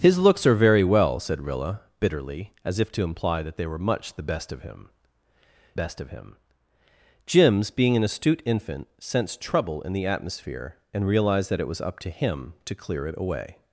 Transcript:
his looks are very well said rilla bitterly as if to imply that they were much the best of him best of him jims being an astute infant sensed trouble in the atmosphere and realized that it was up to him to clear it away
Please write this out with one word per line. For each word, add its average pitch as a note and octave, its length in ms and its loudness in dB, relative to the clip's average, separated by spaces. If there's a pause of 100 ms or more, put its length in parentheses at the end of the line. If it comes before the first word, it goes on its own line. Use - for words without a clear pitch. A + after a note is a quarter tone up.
his F3+ 160 8
looks F#3 300 4
are B2 80 8
very G#2+ 280 6
well F2+ 360 4
said C#2+ 220 -6
rilla C#2+ 400 -6 (180)
bitterly D2+ 540 -4 (120)
as F#2 140 -2
if A2 140 0
to G2+ 100 -2
imply E2 400 -2
that D#2 120 -10
they E2+ 120 -6
were D#2+ 100 -8
much G2+ 380 -4
the D#2+ 80 -12
best D#2+ 280 -8
of C2 120 -12
him G1+ 260 -16 (840)
best - 260 -8
of D2 120 -10
him G1+ 240 -16 (880)
jims A2+ 440 6
being B2 280 2
an A2 60 4
astute - 420 -2
infant G2+ 420 -4 (100)
sensed - 440 -4
trouble E2+ 400 -2
in F2+ 100 -8
the F#2+ 140 -4
atmosphere C#2 720 -8 (160)
and G2+ 120 -2
realized G2+ 440 2
that F2+ 100 -2
it D2+ 80 -4
was D#2+ 140 -8
up - 180 -8
to F#2 100 -8
him D#2+ 440 -6 (100)
to - 100 -10
clear D2 320 -6
it D#2+ 120 -8
away D2+ 400 -8 (160)